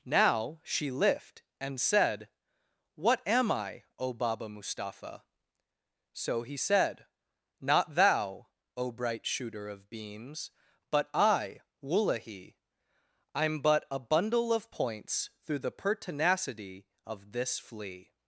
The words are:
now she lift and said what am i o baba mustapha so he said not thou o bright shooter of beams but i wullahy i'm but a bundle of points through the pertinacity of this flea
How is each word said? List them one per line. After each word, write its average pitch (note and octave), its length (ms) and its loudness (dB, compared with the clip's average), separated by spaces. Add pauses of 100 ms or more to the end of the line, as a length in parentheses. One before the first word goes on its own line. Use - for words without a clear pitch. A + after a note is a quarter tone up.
now D3 600 2
she - 280 -2
lift D#3 520 0 (160)
and C3+ 200 -6
said A#2 500 2 (680)
what G#3+ 320 2
am A3+ 240 2
i G2+ 320 -4 (160)
o B2+ 140 -2
baba A2+ 360 -2
mustapha G#2 760 -8 (880)
so A#2+ 280 -2
he C3 160 -8
said E3+ 480 2 (540)
not D3 360 2
thou A#2+ 520 4 (280)
o B2 160 -2
bright A#2 340 -4
shooter G#2+ 440 -6
of G2 200 -12
beams A2 600 -10 (380)
but D3 240 2
i D#3 480 2 (200)
wullahy A#2+ 760 0 (800)
i'm D#3 260 0
but D3+ 300 4
a C3+ 80 -4
bundle G#3+ 520 2
of A3+ 200 0
points - 600 -4 (100)
through D3 180 -2
the B2+ 120 -2
pertinacity D3 1160 -2 (180)
of G#2 280 -10
this B2 260 -2
flea G2 520 -10 (160)